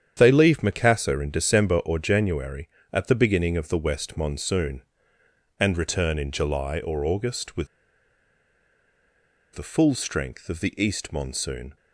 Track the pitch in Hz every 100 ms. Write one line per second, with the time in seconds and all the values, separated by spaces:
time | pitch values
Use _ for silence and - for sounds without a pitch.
0 | _ - 120 139 160 151 104 - 117 113
1 | - 69 73 82 - 107 104 85 - 82
2 | 78 101 104 76 67 69 82 _ _ 95
3 | - 120 117 92 85 85 78 87 78 71
4 | - - 76 71 - 95 76 67 _ _
5 | _ _ _ _ _ _ 98 85 80 -
6 | 85 78 71 - 76 71 67 78 82 76
7 | 73 98 - - - - 76 _ _ _
8 | _ _ _ _ _ _ _ _ _ _
9 | _ _ _ _ _ - - - 156 127
10 | - 78 65 - - 82 95 - 104 -
11 | - 73 67 - - 62 65 - _